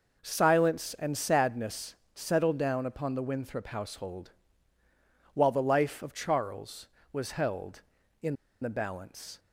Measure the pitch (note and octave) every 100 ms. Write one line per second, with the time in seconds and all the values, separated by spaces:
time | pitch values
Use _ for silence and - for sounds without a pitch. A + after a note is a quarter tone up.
0 | _ _ - - D#3+ E3 E3 D#3 - -
1 | D3 C#3+ - D3+ C3 A#2 A2 - - -
2 | _ - - D#3+ E3 C#3+ C#3 C3 B2+ -
3 | C#3+ C3 B2+ C3+ B2+ B2 - G#2+ G2+ -
4 | F#2+ F2+ E2+ _ _ _ _ _ _ _
5 | _ _ _ C#3+ C#3 C3+ C3 C#3+ D3 -
6 | C#3+ - - D3 G2+ G2+ G#2+ - - _
7 | _ C#3+ B2 - C#3 F#2 F#2+ - _ _
8 | _ _ D#3+ C#3+ _ _ A#2+ A2+ G#2 F#2
9 | F#2 - - - _